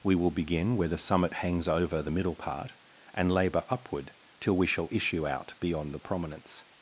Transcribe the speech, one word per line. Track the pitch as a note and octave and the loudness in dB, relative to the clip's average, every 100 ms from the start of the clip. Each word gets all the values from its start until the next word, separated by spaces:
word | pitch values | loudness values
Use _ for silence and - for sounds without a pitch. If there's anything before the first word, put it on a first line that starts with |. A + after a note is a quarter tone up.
We | G2 | 4
will | F#2 F2 | 4 4
begin | D2+ D2+ E2+ G2 A#2 | 2 0 2 2 2
where | E2+ | 0
the | E2 | 0
summit | - F#2 F2 | 2 2 2
hangs | - F2+ F2 D#2+ | 0 -2 0 2
over | E2 F2 E2 | 2 2 -2
the | D2+ | -2
middle | E2 F2+ D#2+ | -2 -2 -4
part, | - C#2 - - - - - | -8 -8 -10 -14 -20 -20 -10
and | - F2+ | -2 2
labour | F#2 F#2 E2+ - | 4 2 0 -2
upward | B2+ - C#2+ C#2 - - - | -6 -4 -8 -8 -18 -20 -4
till | - F#2 | 0 4
we | F2 | 2
shall | - E2 | 2 -2
issue | A2 - F2 D2+ | -2 -2 -2 -2
out | C2+ - - | -4 -8 -4
beyond | F2+ D#2+ D2+ | -2 -2 -4
the | D2 | -8
prominence." | - F#2 E2 D2 - - - - | -4 -4 -4 -10 -14 -16 -18 -20